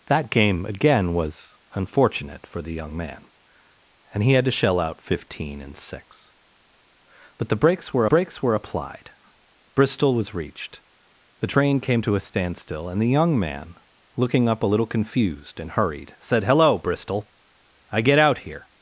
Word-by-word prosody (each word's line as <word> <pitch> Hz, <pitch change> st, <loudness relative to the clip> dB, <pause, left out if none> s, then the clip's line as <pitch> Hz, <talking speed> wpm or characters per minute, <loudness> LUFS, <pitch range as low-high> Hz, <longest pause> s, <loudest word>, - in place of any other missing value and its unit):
That 155 Hz, -, +1 dB
game 100 Hz, -6 st, +3 dB
again 100 Hz, -, +2 dB
was 80 Hz, -3 st, -4 dB, 0.2 s
unfortunate 70 Hz, -1 st, -1 dB
for 85 Hz, -, -9 dB
the 80 Hz, +1 st, -9 dB
young 80 Hz, -1 st, -9 dB
man, 80 Hz, -7 st, -9 dB, 0.9 s
and 105 Hz, 0 st, -1 dB
he 135 Hz, +2 st, +5 dB
had 130 Hz, 0 st, +4 dB
to 130 Hz, -, +2 dB
shell 95 Hz, -8 st, +2 dB
out 80 Hz, -1 st, -4 dB
fifteen 70 Hz, -2 st, -6 dB
and 70 Hz, +1 st, -16 dB
six. -, -, -11 dB, 1.1 s
But -, -, -5 dB
the -, -, +2 dB
brakes 165 Hz, -, +2 dB
were 120 Hz, -4 st, +3 dB
brakes 165 Hz, -, +2 dB
were 120 Hz, -4 st, +2 dB
applied, 105 Hz, -, -6 dB, 0.6 s
Bristol 135 Hz, 0 st, +3 dB
was 110 Hz, -2 st, -2 dB
reached, 80 Hz, -5 st, -10 dB, 0.6 s
the -, -, -2 dB
train 140 Hz, 0 st, +3 dB
came 125 Hz, -2 st, 0 dB
to 105 Hz, -1 st, 0 dB
a -, -, 0 dB
standstill, 90 Hz, -4 st, -5 dB
and 95 Hz, +4 st, -3 dB
the 115 Hz, -, +2 dB
young 155 Hz, +2 st, +3 dB
man, 80 Hz, -3 st, -5 dB, 0.4 s
looking 125 Hz, -1 st, +2 dB
up 110 Hz, -1 st, -1 dB
a -, -, +3 dB
little 105 Hz, +3 st, +2 dB
confused 105 Hz, -, -3 dB
and -, -, -10 dB
hurried, -, -, -3 dB
said: -, -, 0 dB
"Hello, -, -, +6 dB
Bristol! -, -, -4 dB, 0.6 s
I 110 Hz, -, +1 dB
get 140 Hz, +5 st, +5 dB
out 150 Hz, -3 st, +6 dB
here." -, -, -14 dB
105 Hz, 165 wpm, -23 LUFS, 85-130 Hz, 1.1 s, Hello